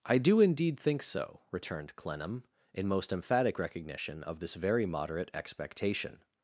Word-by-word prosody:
'I 120 - +6
do 190 - +7
indeed 165 -7 +6
think 145 -2 +1
so,' - - -4
returned 75 -1 -6
Clennam, 95 +12 -6 0.3
in 95 +1 -2
most 95 -1 0
emphatic 125 +8 +2
recognition 80 -2 -6
of 80 +1 -8
this 85 -1 -3
very 105 +4 +2
moderate 85 0 -3
expectation. 100 0 -4
95 Hz, 150 wpm, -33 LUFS, 80-125 Hz, 0.3 s, do